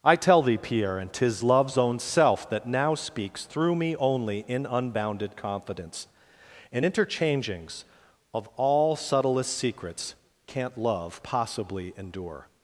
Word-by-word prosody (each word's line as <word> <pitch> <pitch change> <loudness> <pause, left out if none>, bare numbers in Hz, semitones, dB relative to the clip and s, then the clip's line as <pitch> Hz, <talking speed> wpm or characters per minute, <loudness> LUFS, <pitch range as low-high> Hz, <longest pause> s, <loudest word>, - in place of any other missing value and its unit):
I 160 +2 +9
tell 170 0 +7
thee, 120 -6 +3
Pierre 105 -5 -1
and 95 0 -8
'tis 120 -4 0
Love's 130 +2 +4
own 120 -1 +3
self 125 +6 +3
that 110 +2 -3
now 135 +6 +2
speaks 115 - -6
through 165 +3 +1
me 165 -1 0
only 120 -6 0
in 125 +3 -2
unbounded 105 -5 -3
confidence 100 -4 -8 0.6
and 120 +7 0
interchangings 145 - 0 0.5
of 110 0 -5
all 145 +4 +4
subtlest 130 -3 +1
secrets, 110 -10 -5 0.3
can't 130 -2 -6
Love 100 -8 -3
possibly 95 -5 -4
endure. 95 -2 -12
125 Hz, 135 wpm, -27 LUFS, 105-140 Hz, 0.6 s, I